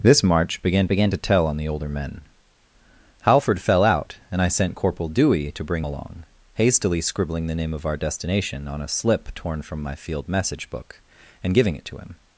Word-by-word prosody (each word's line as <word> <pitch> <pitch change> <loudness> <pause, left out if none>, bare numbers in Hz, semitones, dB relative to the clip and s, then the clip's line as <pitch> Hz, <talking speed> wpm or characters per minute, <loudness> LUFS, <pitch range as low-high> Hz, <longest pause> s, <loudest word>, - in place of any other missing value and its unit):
This 140 +4 +8
march 85 -2 +2
began 95 +1 +3
began 100 +1 +3
to 95 - -2
tell 95 -5 +3
on 75 -1 -3
the 75 0 -4
older 75 -1 -5
men. 70 -2 -8 1.0
Halford - - +4
fell - - +4
out, - - +2 0.2
and 90 - -1
I 90 - +3
sent 90 0 +1
Corporal 85 -2 -2
Dewey 75 -1 +3
to - - -8
bring 80 0 -3
along, 75 +2 -9 0.3
hastily 105 -7 +3
scribbling 80 0 -2
the 80 0 -4
name 80 -1 -4
of 75 - -10
our 75 -1 -2
destination 80 -3 -3
on 75 +1 -7
a 75 - -9
slip - - 0
torn 80 -2 -6
from 75 0 -9
my 70 -1 -7
field 75 -2 -8
message 95 +2 -3
book, - - -13 0.4
and 90 0 -1
giving 105 -11 +4
it - - -15
to - - -11
him. - - -17
80 Hz, 205 wpm, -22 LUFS, 75-95 Hz, 1.0 s, This